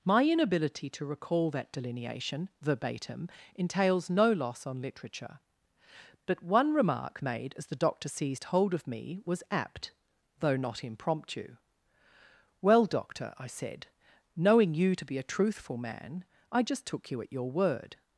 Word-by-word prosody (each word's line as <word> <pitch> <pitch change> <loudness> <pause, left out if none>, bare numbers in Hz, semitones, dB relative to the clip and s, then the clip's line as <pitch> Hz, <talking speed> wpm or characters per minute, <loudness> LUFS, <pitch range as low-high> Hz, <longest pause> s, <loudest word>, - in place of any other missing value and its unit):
My 220 +8 +6
inability 180 - +2
to 150 - -8
recall 165 +3 0
that 130 -5 -5
delineation, 125 +6 -6
verbatim, 150 +3 -3 0.3
entails 185 0 +2
no 210 +5 +6
loss 125 - -2
on 130 -2 -6
literature. 135 - -10 0.9
But 185 -1 -1
one 230 - +5
remark 290 -3 +1
made - - -4
as - - -10
the - - -6
doctor - - 0
seized 135 -4 -4
hold 185 +2 +3
of 165 -5 -3
me 130 +9 -8
was 175 0 -2
apt, - - -3 0.5
though 150 -4 +3
not 125 -1 -4
impromptu. 150 +7 -5 1.0
"Well, 220 +4 +9
doctor," - - -4
I - - -11
said, - - -9 0.5
"knowing 205 0 +7
you 185 +4 +4
to 170 -2 -8
be 135 - -5
a 130 -1 -5
truthful 195 - 0
man, 120 +8 -8 0.3
I 245 +1 +3
just 265 +2 -3
took - - -7
you 130 -4 -4
at - - -12
your 125 -1 -4
word." 185 +4 0
170 Hz, 150 wpm, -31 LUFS, 135-195 Hz, 1.0 s, Well